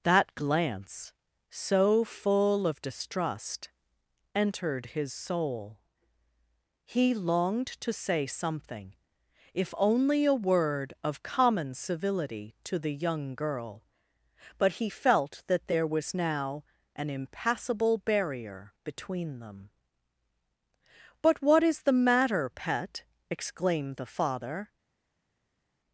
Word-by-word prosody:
That 185 Hz, +3 st, +6 dB
glance, 145 Hz, -, -2 dB, 0.4 s
so 200 Hz, +4 st, +4 dB
full 200 Hz, -2 st, +2 dB
of 155 Hz, -4 st, -1 dB
distrust, 135 Hz, -3 st, -5 dB, 0.6 s
entered 185 Hz, -11 st, -1 dB
his 145 Hz, -1 st, -4 dB
soul. 125 Hz, -, -4 dB, 1.1 s
He 250 Hz, +1 st, +3 dB
longed 185 Hz, +4 st, 0 dB
to 230 Hz, -, -4 dB
say 170 Hz, -8 st, -1 dB
something 125 Hz, -, -6 dB, 0.6 s
if 185 Hz, 0 st, -2 dB
only 265 Hz, +8 st, +4 dB
a 285 Hz, -1 st, +5 dB
word 170 Hz, -, +1 dB
of 150 Hz, -2 st, -4 dB
common 215 Hz, -, +2 dB
civility 155 Hz, -, -4 dB
to 180 Hz, -, -3 dB
the 155 Hz, -2 st, -3 dB
young 145 Hz, -3 st, -3 dB
girl; 120 Hz, -7 st, -5 dB, 0.7 s
but 195 Hz, +3 st, +2 dB
he 220 Hz, -, 0 dB
felt 205 Hz, -, +2 dB
that 180 Hz, -2 st, 0 dB
there 165 Hz, -1 st, +2 dB
was 155 Hz, +2 st, -2 dB
now 150 Hz, -4 st, -2 dB, 0.3 s
an 145 Hz, 0 st, -4 dB
impassable 225 Hz, -, 0 dB
barrier 125 Hz, -, -2 dB
between 160 Hz, -1 st, -7 dB
them. 105 Hz, -4 st, -16 dB, 1.5 s
"But 320 Hz, -2 st, +5 dB
what 310 Hz, +3 st, +8 dB
is 325 Hz, -2 st, +2 dB
the 275 Hz, -, +5 dB
matter, 245 Hz, -, +4 dB
Pet?" -, -, -4 dB, 0.3 s
exclaimed 155 Hz, -7 st, -2 dB
the 130 Hz, -, -8 dB
father. 135 Hz, -, -4 dB
170 Hz, 105 wpm, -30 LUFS, 135-205 Hz, 1.5 s, what